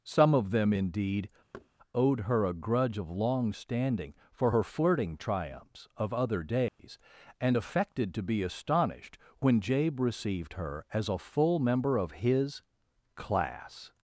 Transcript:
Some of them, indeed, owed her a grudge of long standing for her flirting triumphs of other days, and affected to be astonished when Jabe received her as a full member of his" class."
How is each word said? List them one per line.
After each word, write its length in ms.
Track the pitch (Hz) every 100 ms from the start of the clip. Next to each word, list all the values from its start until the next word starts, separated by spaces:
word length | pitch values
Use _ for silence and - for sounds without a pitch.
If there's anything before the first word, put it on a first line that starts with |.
Some 300 | - - 151
of 160 | 143 98
them, 240 | 110 104
indeed, 580 | 101 95 98 98 101 95 _ _ - _ _ _
owed 280 | - 135 127
her 220 | 98 120
a 100 | 98
grudge 440 | 85 95 120 127 107
of 120 | 82
long 440 | 90 113 131 117
standing 600 | - - 120 135 110 73 - _
for 200 | - 123
her 140 | 113
flirting 520 | 101 - 165 165 92
triumphs 720 | 80 - 98 76 65 - - -
of 180 | - 110
other 280 | 117 123 98
days, 540 | 78 120 120 _ - - _ - - -
and 180 | 127
affected 600 | 123 - 170 202 - 104
to 80 | 107
be 200 | 92 110
astonished 760 | 92 - - 160 151 62 - - - _
when 220 | 135 117
Jabe 380 | 107 135 160 131
received 540 | 123 - 110 92 82
her 320 | - 80 73 -
as 160 | 110 107
a 100 | 95
full 400 | - - 160 175
member 380 | 123 127 135 123
of 160 | 87
his" 500 | - 120 131 139 - _ _ _ _ _ -
class." 760 | - 95 78 - - - - _